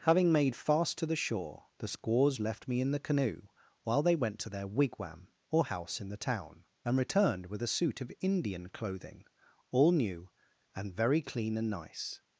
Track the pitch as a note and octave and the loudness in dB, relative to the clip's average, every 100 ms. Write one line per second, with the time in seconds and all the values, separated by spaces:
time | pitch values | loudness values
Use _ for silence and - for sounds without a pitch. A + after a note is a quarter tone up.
0 | - E3+ F3 D#3 C#3 - - D3+ E3+ - | 4 6 6 6 4 0 2 2 2 -2
1 | D#3 D#3+ - G#2 D#2+ - _ _ G#2+ - | -2 -2 -2 -2 -4 -10 _ _ -8 -6
2 | - A#2+ C#3+ C3 G#2+ - - B2 C3 C#3+ | 0 4 4 2 -2 -4 -4 -2 0 -2
3 | - C#3+ B2+ E2+ G2 _ _ _ - B2 | 0 0 0 -4 -14 _ _ _ 0 2
4 | D#3+ E3 A2+ G2 G#2 G2 G2+ G#2+ C#3 - | 2 2 0 -2 -8 -6 -2 0 0 0
5 | F2 E2 F2 _ _ D#3+ C#3+ F#2 E2+ - | -8 -8 -20 _ _ 0 0 -2 -4 -8
6 | G2 G2+ - A2 D#2 F#2+ _ _ A#2+ B2+ | -8 -6 -4 -4 -6 -18 _ _ -2 0
7 | B2+ F#3+ F3+ F#2 F2+ G2+ A#2 - E3+ - | 2 2 2 0 -6 -6 -4 0 0 0
8 | B2+ - F#3 G3 A#2 F2+ F2+ - G#2+ F#2+ | -8 -4 -2 0 -2 -4 -8 -6 -6 -6
9 | D#2+ E2+ - _ _ _ _ B2+ D#3 F3 | -10 -16 -20 _ _ _ _ 4 6 6
10 | G#2+ F2 F#2 _ _ _ _ - G2+ F2+ | 2 -2 -12 _ _ _ _ -8 -6 0
11 | A#2 D#3 D#3+ B2 A2 A2 A2+ F#2+ D#2+ - | 2 2 0 -4 -2 -2 -2 -4 -8 -12
12 | - - _ | -12 -12 _